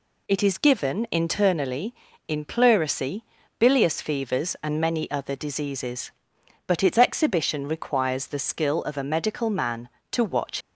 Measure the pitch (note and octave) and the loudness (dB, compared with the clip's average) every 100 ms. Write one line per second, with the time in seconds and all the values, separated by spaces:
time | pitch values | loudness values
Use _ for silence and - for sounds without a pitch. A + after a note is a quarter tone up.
0 | _ _ - G3 G3+ F3+ D4 B3+ C3+ E3+ | _ _ -2 2 2 4 2 4 0 -2
1 | A#3 E3 E3 - G3+ E3+ C3+ B2+ G#3 _ | -2 0 0 2 2 2 -2 -4 -6 _
2 | _ _ - D3+ D3+ - B3 G#3 D3+ - | _ _ -6 -6 -4 4 6 6 2 -2
3 | C3+ G3+ _ _ _ _ B3 C4+ F3 - | -4 -6 _ _ _ _ 4 6 2 0
4 | - C#3+ C3 B2+ E3+ - D#3 D3+ E3 E3 | -4 -4 0 -2 -2 -6 -4 0 0 -2
5 | D#3 C#3+ - C#3 D3+ - C#3+ C3+ B2 B2+ | -2 -4 -4 -6 -6 -4 -6 -4 -6 -8
6 | - _ _ _ _ _ - F3 F#3+ - | -12 _ _ _ _ _ -4 2 2 4
7 | - - D4+ F#3 - D3 C#3+ D#3+ - C3+ | 4 4 0 2 -2 -4 -4 -6 -2 -2
8 | C3 C3 - C#3+ - - D3 D#3 D3+ C#3+ | 0 -2 -4 -6 -6 -2 0 0 -2 -4
9 | C#3 D#3+ G#3+ - A3+ G3 B2 A#2 B2 _ | -2 -2 -2 -2 -2 0 -2 -4 -10 _
10 | _ - G#3 B2+ - - _ | _ -2 0 0 -2 -10 _